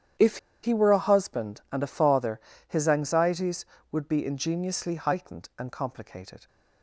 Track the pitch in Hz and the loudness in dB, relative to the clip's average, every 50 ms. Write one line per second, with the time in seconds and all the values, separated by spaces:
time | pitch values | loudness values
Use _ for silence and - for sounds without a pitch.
0 | _ _ _ _ 214 220 - - _ _ _ _ - 233 233 214 214 208 202 190 | _ _ _ _ 4 4 4 -4 _ _ _ _ -4 -2 0 2 4 4 4 4
1 | - 208 202 202 185 - - 123 110 104 104 - _ _ - 135 139 139 - - | 4 4 4 4 4 -2 -8 -6 -6 -6 -10 -14 _ _ -4 -4 -4 -6 0 2
2 | 160 147 139 131 123 113 110 - _ - - - _ _ - 160 147 160 151 147 | 4 4 4 4 2 -2 -6 -6 _ -20 -20 -20 _ _ -4 -2 2 2 2 0
3 | 147 - 165 165 170 180 180 165 185 180 175 - - _ - _ _ _ - 156 | 0 0 0 2 2 2 0 -2 -4 -6 -6 -8 -12 _ -20 _ _ _ -6 -6
4 | 147 _ 156 151 - 139 139 135 - 165 165 175 180 185 185 - - 175 170 156 | -2 _ -2 0 0 -2 -6 -4 -4 -4 -4 -2 -4 -4 -6 -6 -6 -6 -6 -4
5 | - - 185 185 _ - - 170 160 - _ - 123 127 - - 139 127 _ - | -2 -2 -2 -2 _ -14 -16 -16 -16 -18 _ -12 -12 -12 -6 -6 -8 -8 _ -12
6 | 113 - - 95 95 - - - - _ _ _ _ _ _ _ | -18 -14 -14 -16 -16 -16 -18 -20 -20 _ _ _ _ _ _ _